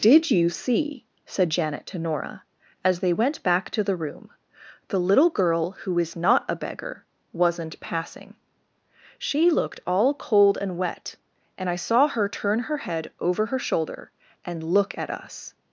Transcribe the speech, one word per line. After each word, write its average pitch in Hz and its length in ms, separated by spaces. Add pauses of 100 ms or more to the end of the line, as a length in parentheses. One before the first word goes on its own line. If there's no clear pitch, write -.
"Did 277 300
you 170 180
see," - 560 (220)
said 175 240
Janet 156 340
to - 140
Nora, 165 440 (400)
as 180 180
they 180 120
went 240 300
back 185 260
to 214 140
the 196 120
room 160 360 (560)
"the 196 100
little 196 320
girl 170 440 (100)
who 175 160
is 165 160
not 180 340
a 170 60
beggar - 500 (260)
wasn't 170 480
passing? - 540 (840)
She 330 320
looked 175 340
all 220 300
cold 202 440
and 190 160
wet, - 420 (380)
and 185 140
I 175 60
saw 233 320
her 226 200
turn 208 340
her 294 160
head 165 420
over 180 260
her 247 140
shoulder - 520 (320)
and 170 200
look 196 360
at 156 140
us. - 440 (180)